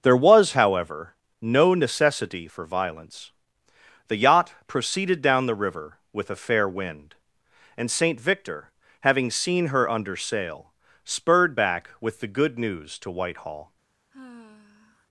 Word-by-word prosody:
There 125 Hz, -1 st, +6 dB
was, 200 Hz, +6 st, +8 dB
however, 90 Hz, -4 st, 0 dB, 0.3 s
no 140 Hz, +11 st, +4 dB
necessity 145 Hz, -, -1 dB
for -, -, -14 dB
violence. 85 Hz, -4 st, -8 dB, 0.8 s
The 110 Hz, -, -3 dB
yacht 175 Hz, +10 st, +5 dB
proceeded 185 Hz, -3 st, -2 dB
down 130 Hz, -1 st, +3 dB
the 115 Hz, -2 st, -2 dB
river 75 Hz, -7 st, -7 dB, 0.2 s
with -, -, -7 dB
a -, -, -8 dB
fair 105 Hz, -4 st, 0 dB
wind; 85 Hz, -6 st, -11 dB, 0.6 s
and 120 Hz, 0 st, -5 dB
Saint 165 Hz, +4 st, +1 dB
Victor, 195 Hz, -, -4 dB, 0.3 s
having 135 Hz, -2 st, +2 dB
seen 180 Hz, +8 st, -1 dB
her 130 Hz, -4 st, +1 dB
under 105 Hz, -5 st, -5 dB
sail, -, -, -7 dB, 0.3 s
spurred 170 Hz, -4 st, +2 dB
back 85 Hz, -7 st, -1 dB
with 115 Hz, 0 st, -7 dB
the 120 Hz, -, -8 dB
good 130 Hz, +3 st, -2 dB
news 90 Hz, -10 st, -7 dB
to 95 Hz, -, -12 dB
Whitehall. 85 Hz, -4 st, -10 dB
115 Hz, 130 wpm, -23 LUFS, -, 0.8 s, was